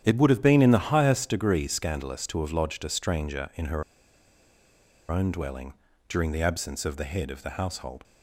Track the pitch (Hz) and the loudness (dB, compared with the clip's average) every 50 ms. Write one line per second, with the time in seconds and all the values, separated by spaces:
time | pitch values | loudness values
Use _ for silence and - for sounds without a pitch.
0 | _ 110 110 120 151 139 131 110 - 139 147 143 135 123 120 104 - - 147 156 | _ 2 4 4 6 4 4 6 6 6 8 8 8 8 6 6 2 2 2 4
1 | 143 139 131 - - - - 95 107 107 92 80 71 71 - - - 85 78 69 | 4 4 2 0 -2 -4 -4 -2 2 2 2 2 0 -2 -6 -4 -4 -4 -4 -4
2 | 69 67 67 - - - - 85 78 73 80 82 80 78 - - - 87 - - | -6 -8 -8 -10 -10 -6 -4 -4 -4 -2 0 -2 -2 -2 -4 -10 -8 -8 -8 -4
3 | - 101 87 78 76 73 71 69 69 - _ - 82 69 78 76 76 _ _ _ | -2 -2 -2 -2 -2 -4 -6 -8 -8 -10 _ -8 -6 -4 -4 -6 -6 _ _ _
4 | _ _ _ _ _ _ _ _ _ _ _ _ _ _ _ _ _ _ _ _ | _ _ _ _ _ _ _ _ _ _ _ _ _ _ _ _ _ _ _ _
5 | _ - 82 90 95 95 87 90 76 67 65 65 65 67 - _ _ _ _ _ | _ -4 -2 0 0 0 -2 -4 -6 -6 -8 -10 -12 -14 -18 _ _ _ _ _
6 | _ _ - 87 82 80 76 80 82 87 85 - - 71 69 - - 78 69 71 | _ _ -2 -2 0 0 0 0 0 -2 -2 -4 -8 -8 -8 -6 -6 -6 -6 -6
7 | 76 69 82 98 76 64 67 - - 71 - - 95 92 - - - 65 62 64 | -8 -6 -6 -6 -6 -6 -10 -10 -12 -10 -6 -6 -6 -6 -6 -8 -12 -12 -12 -14
8 | - _ _ _ | -20 _ _ _